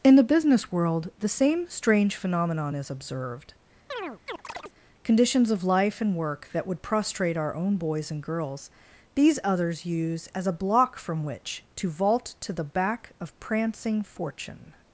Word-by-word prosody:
In 270 0 +12
the 275 - +11
business 290 -3 +4
world 170 0 0
the 210 - 0
same 290 - +2
strange 205 - +3
phenomenon 170 -5 -1
is 140 -1 -6
observed: 130 -1 -9 1.5
conditions 240 0 +5
of 195 -4 0
life 190 +4 +3
and 210 -5 +1
work 150 -3 -5
that 165 - -2
would 185 -3 -6
prostrate 210 -5 0
our 155 -2 -2
own 190 +6 0
boys 155 -4 -3
and 150 -2 -6
girls, 150 -3 -6 0.5
these 295 +1 +6
others 175 -4 -1
use 165 -1 -3
as 190 0 -4
a 190 - +2
block 225 +8 +3
from 160 -3 -5
which 145 - -8
to 190 - -3
vault 200 +9 0
to 200 - -6
the 165 - -4
back 190 +10 -2
of 170 - -11
prancing 220 -1 -1
Fortune. 200 - -10
185 Hz, 155 wpm, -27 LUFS, 165-220 Hz, 1.5 s, In